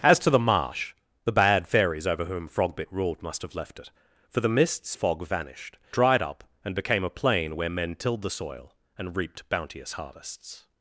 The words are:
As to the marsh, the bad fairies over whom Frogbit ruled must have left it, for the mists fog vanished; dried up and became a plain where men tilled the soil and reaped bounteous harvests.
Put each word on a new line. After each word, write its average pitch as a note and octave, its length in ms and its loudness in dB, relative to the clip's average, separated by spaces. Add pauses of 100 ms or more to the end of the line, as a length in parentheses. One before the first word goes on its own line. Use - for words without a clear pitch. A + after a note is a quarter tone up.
As E3+ 160 8
to - 120 2
the C3+ 80 6
marsh, F#2+ 560 0 (300)
the A#2 60 2
bad G2+ 360 4
fairies E2+ 400 2
over E2+ 180 0
whom F2 220 -6
Frogbit E2+ 440 -2
ruled F#2 300 -2
must E2 220 -8
have F2 100 -12
left E2 240 -8
it, - 140 -18 (400)
for A#2 100 0
the A2+ 80 0
mists C3+ 480 0
fog E2+ 340 -2
vanished; D#2+ 520 -8 (160)
dried B2 280 4
up C#2+ 220 -8 (220)
and G2 100 -4
became G2 300 0
a E2+ 40 -2
plain E2 460 0
where E2 140 -2
men F2 260 -4
tilled A#2 260 -2
the F#2+ 80 -4
soil C2+ 440 -10 (240)
and F2+ 180 -8
reaped - 320 -6
bounteous D2+ 460 -6
harvests. - 760 -14 (160)